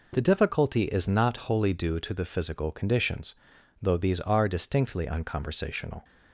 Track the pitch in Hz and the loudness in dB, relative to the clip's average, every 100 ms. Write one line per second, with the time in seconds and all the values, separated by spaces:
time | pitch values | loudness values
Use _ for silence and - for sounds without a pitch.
0 | _ - 123 196 208 - 143 120 98 95 | _ 0 2 4 4 4 2 2 2 2
1 | 92 101 120 - - 110 101 87 85 82 | 2 4 2 0 -2 2 2 2 -2 -2
2 | - 95 90 - 85 80 78 - 101 123 | -4 -4 -2 -2 -4 -4 -6 -2 0 2
3 | - - - - _ - _ _ 98 87 | 0 -4 -8 -10 _ -20 _ _ 0 2
4 | 95 90 95 107 107 90 - 139 131 90 | 2 0 0 2 2 0 0 0 0 -2
5 | 73 78 80 76 73 - 76 - - - | -4 -4 -4 -6 -4 -4 -6 -8 -10 -12
6 | - _ _ | -16 _ _